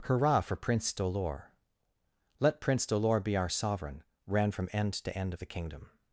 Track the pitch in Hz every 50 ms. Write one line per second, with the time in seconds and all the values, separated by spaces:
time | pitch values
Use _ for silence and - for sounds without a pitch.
0 | - - 127 120 139 151 147 107 - - 95 - - - 120 113 - - - -
1 | 98 92 90 101 92 80 71 67 - - _ _ _ _ _ _ _ _ _ _
2 | _ _ _ _ _ _ _ _ 127 151 - - - - 135 120 - - 110 104
3 | 107 110 113 107 98 107 101 95 90 90 - - - 107 104 92 - 71 69 71
4 | - _ _ _ _ - 98 104 104 104 98 - 92 90 - 104 104 104 92 -
5 | _ - - 95 92 95 87 - 85 - - 87 85 80 76 71 71 - _ _
6 | _ _